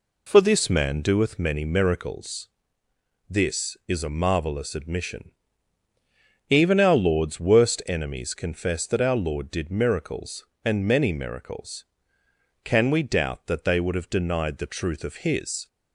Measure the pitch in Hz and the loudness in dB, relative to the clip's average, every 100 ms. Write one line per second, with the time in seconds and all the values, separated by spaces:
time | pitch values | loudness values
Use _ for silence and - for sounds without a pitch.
0 | _ _ - 202 196 214 - 85 69 73 | _ _ 6 6 6 2 2 2 2 0
1 | 73 101 110 - 85 73 78 87 95 87 | 0 2 0 -2 -2 -2 -2 2 2 0
2 | - 50 - - - _ _ _ _ _ | -6 -10 -12 -14 -16 _ _ _ _ _
3 | _ _ _ 95 92 - - - - 87 | _ _ _ 0 0 0 -8 -12 -6 -4
4 | 78 76 90 92 78 71 73 78 76 87 | -4 -2 0 0 -2 -8 -8 -10 -6 -8
5 | - - - _ _ _ _ _ _ _ | -8 -12 -18 _ _ _ _ _ _ _
6 | _ _ _ _ _ 139 170 196 196 147 | _ _ _ _ _ 4 6 4 6 4
7 | 90 78 78 - 87 113 117 - - 87 | 4 2 -2 -4 6 6 6 0 -4 -4
8 | 73 65 62 - 87 80 92 82 - 117 | -4 -8 -10 -8 -8 -6 -4 -4 -2 0
9 | 123 123 82 73 67 85 76 98 120 92 | 0 0 -2 -4 -6 -8 -4 0 0 0
10 | - 65 - - _ _ 113 107 98 131 | -4 -10 -10 -16 _ _ -2 -2 2 2
11 | 123 76 62 62 - - - - _ _ | 2 -2 -8 -10 -12 -14 -12 -18 _ _
12 | _ _ _ _ _ _ - 117 123 156 | _ _ _ _ _ _ 0 2 4 0
13 | 135 92 67 64 - 82 - 87 90 90 | 0 0 -2 -6 -6 -2 0 0 0 -4
14 | - 101 87 85 78 71 73 - 92 76 | -2 -2 0 -2 -2 -6 -10 -6 -6 -4
15 | 73 - 170 135 - - - _ _ | -8 -6 -4 -4 -6 -12 -12 _ _